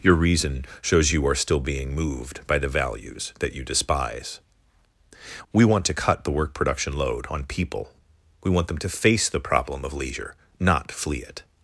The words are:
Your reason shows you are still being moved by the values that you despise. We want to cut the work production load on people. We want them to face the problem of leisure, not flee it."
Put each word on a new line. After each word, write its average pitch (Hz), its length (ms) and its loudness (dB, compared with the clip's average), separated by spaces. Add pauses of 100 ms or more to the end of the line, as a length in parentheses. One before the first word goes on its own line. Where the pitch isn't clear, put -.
Your 90 140 8
reason 80 500 2 (160)
shows 80 300 4
you 73 160 2
are 67 80 2
still 76 240 0
being 67 340 -4
moved 67 540 -6
by 76 100 2
the 69 100 -2
values 64 720 -6
that - 160 -4
you 67 100 -10
despise. 62 760 -4 (1120)
We 110 100 8
want 107 220 6
to - 80 -2
cut - 320 0
the - 80 -2
work 76 220 -2
production - 400 -2
load 65 360 -2
on 69 160 -6
people. 50 480 -6 (500)
We 98 80 0
want 87 160 2
them 80 120 -4
to - 120 -6
face - 400 2
the 71 100 -2
problem 67 440 -2
of 71 100 -6
leisure, - 400 -8 (240)
not 87 320 2
flee 71 280 -4
it." - 260 -14 (180)